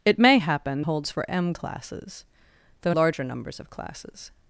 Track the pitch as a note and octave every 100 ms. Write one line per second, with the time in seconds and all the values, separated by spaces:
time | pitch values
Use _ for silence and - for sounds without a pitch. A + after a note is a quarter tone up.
0 | G#3 G#3 B3 C4+ E3 D3 C3+ C#3 D3+ D#3
1 | D3 - - F3+ F3 E3 - - - -
2 | F#3+ - _ _ _ _ _ _ F3 D#3+
3 | D#3+ D#3+ B2+ A#2+ - - - - - -
4 | - - - _